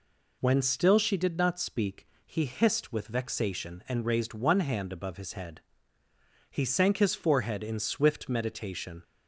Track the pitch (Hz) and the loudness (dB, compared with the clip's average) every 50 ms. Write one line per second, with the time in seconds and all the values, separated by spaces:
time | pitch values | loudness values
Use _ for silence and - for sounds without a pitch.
0 | _ _ _ _ _ _ _ _ 127 127 131 139 131 - - - - 180 202 214 | _ _ _ _ _ _ _ _ 2 4 4 4 2 0 0 4 6 6 6 6
1 | - - 202 170 175 180 165 165 180 180 175 - - - _ 123 107 98 - - | 4 2 0 0 0 -2 0 0 0 0 0 -2 -8 -4 _ -2 -2 -2 -4 -10
2 | _ _ _ _ _ _ - 160 151 123 - - 226 214 - - - - - 110 | _ _ _ _ _ _ -2 -2 -2 -2 2 2 4 4 4 0 -6 -4 -6 -6
3 | - - 107 127 123 - - - 117 101 92 - - 87 87 92 - - 127 120 | -6 -2 -4 -4 -4 -4 -4 -2 -2 -2 -2 -4 -8 -10 -10 -12 -6 -4 -4 -2
4 | 110 117 117 117 113 - - 107 113 147 180 196 165 135 123 104 98 92 92 85 | 0 2 0 0 0 -2 -6 -2 0 2 2 2 2 0 -2 -2 -2 -4 -6 -6
5 | 98 95 90 - 98 - - 98 92 85 78 - _ _ _ _ _ _ _ _ | -6 -8 -6 -8 -10 -8 -8 -8 -8 -8 -12 -16 _ _ _ _ _ _ _ _
6 | _ _ _ _ _ _ _ _ _ _ - - 135 123 - - 185 196 202 - | _ _ _ _ _ _ _ _ _ _ -4 -4 -2 0 2 2 2 2 4 4
7 | 208 185 - - - 165 147 131 104 120 107 98 107 110 113 110 - - - - | 2 0 0 0 2 2 2 2 2 -2 -4 -4 -4 -4 -4 -4 -4 -4 0 4
8 | 143 151 - - - - 123 117 110 110 - - - 98 92 - - 87 85 85 | 4 4 4 2 -6 -4 -2 -2 -2 -2 -4 -4 -8 -6 -6 -8 -10 -10 -12 -14
9 | - _ _ _ _ | -16 _ _ _ _